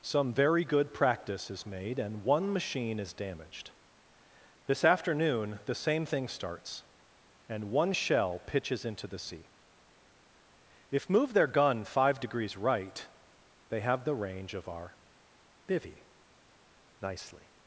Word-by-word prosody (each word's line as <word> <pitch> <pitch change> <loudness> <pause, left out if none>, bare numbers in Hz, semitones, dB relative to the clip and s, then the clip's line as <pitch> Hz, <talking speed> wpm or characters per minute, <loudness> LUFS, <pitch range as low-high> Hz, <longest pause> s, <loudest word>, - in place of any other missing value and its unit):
Some 140 -4 +1
very 160 +7 +5
good 145 -1 +2
practice 105 -6 0
is 95 -3 -9
made 105 +6 -6
and 105 0 -5
one 150 - +3
machine 130 - -2
is 95 -3 -7
damaged. 90 -5 -10 0.9
This 135 - 0
afternoon 150 - +3
the - - -2
same 155 +1 0
thing 140 -5 -2
starts, - - -8 0.6
and 105 -2 -6
one 160 +9 +3
shell 90 - +2
pitches 130 -4 -1
into 110 -4 -6
the - - -10
sea. - - -10 1.4
If 140 +5 -1
move 230 +5 +4
their - - +7
gun 145 -7 +4
five 135 +3 +3
degrees 115 -3 -4
right, 100 -8 -1 0.6
they 110 - -2
have 125 +2 +1
the 150 - 0
range 95 -4 -6
of 95 - -9
our" 85 +1 -11 0.7
bivvy" - - -3 1.0
nicely. - - -9
125 Hz, 130 wpm, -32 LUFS, 105-145 Hz, 1.4 s, their